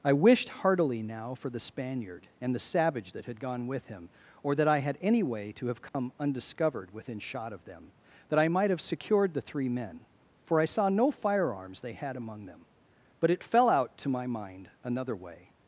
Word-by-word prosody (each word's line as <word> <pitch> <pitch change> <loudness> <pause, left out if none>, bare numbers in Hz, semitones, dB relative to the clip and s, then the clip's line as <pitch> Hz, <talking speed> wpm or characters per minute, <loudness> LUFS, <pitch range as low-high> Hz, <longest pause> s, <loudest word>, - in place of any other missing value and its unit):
I 140 -1 +5
wished 240 - +7
heartily 170 - +2
now 110 +3 -8
for 135 +1 -7
the 120 - -6
Spaniard, 125 -8 -7
and 125 0 -1
the - - -4
savage 135 - 0
that - - -11
had 120 -3 -11
gone 125 -2 -5
with 130 -1 -5
him, 95 -6 -14 0.3
or 145 0 +1
that 155 +1 +3
I 150 -1 +6
had 140 0 -2
any 215 +3 +4
way 105 - -4
to 125 - -7
have 120 -1 -4
come 130 -3 -5
undiscovered 135 - -2
within 110 0 -10
shot 115 +2 -7
of 95 -5 -14
them, - - -18 0.4
that 155 - +3
I 155 - +6
might 190 +4 +3
have 175 -4 0
secured 200 -4 +1
the 140 - -2
three 140 -3 -4
men, 120 -6 -5 0.4
for 160 -1 +4
I 160 - +3
saw 200 +4 +2
no 230 +9 +4
firearms 125 - -1
they 120 -2 -8
had 135 0 -7
among 110 -4 -10
them; - - -19 0.5
but 165 - +4
it 175 - +2
fell 240 +1 +6
out 130 - +3
to 140 - -6
my 125 -1 -1
mind 95 -6 -8
another 125 -1 -3
way. 90 0 -17
130 Hz, 210 wpm, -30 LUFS, 110-160 Hz, 0.5 s, wished